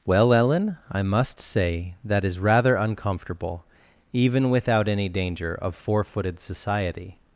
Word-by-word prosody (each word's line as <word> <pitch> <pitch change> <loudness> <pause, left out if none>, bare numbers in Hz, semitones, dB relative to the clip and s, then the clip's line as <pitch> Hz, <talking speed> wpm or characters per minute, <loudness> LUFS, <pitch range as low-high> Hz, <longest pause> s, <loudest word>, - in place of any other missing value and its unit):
"Well, 110 +6 +5
Ellen, 160 - +3
I 100 0 -2
must 105 +7 0
say 85 0 -1
that 100 -2 0
is 90 -2 -3
rather 115 +6 +5
uncomfortable, 90 -5 -4 0.4
even 130 +1 +3
without 120 -4 +2
any 100 -2 0
danger 90 -3 -4
of 90 0 -6
four 105 +2 -1
footed 95 -3 -6
society." 95 -2 -4
100 Hz, 140 wpm, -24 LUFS, 90-115 Hz, 0.4 s, Well